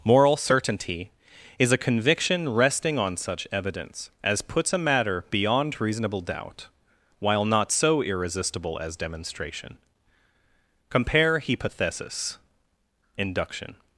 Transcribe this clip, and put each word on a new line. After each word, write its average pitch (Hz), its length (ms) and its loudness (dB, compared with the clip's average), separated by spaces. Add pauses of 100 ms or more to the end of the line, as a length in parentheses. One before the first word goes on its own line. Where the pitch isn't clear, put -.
Moral 139 320 8
certainty 101 760 -2 (480)
is 123 120 6
a 127 60 6
conviction 147 720 0
resting 135 480 2
on 95 180 0
such - 360 -6
evidence 92 580 -6 (140)
as 104 180 0
puts - 320 -2
a 185 60 0
matter 120 500 0
beyond 117 500 0
reasonable 107 420 -2
doubt, - 480 -10 (500)
while 104 260 2
not 107 260 2
so 156 300 2
irresistible 90 760 -4
as 82 180 -8
demonstration. 80 800 -10 (1120)
Compare 156 520 2
HYPOTHESIS; - 1000 -4 (760)
INDUCTION. 95 640 -4 (180)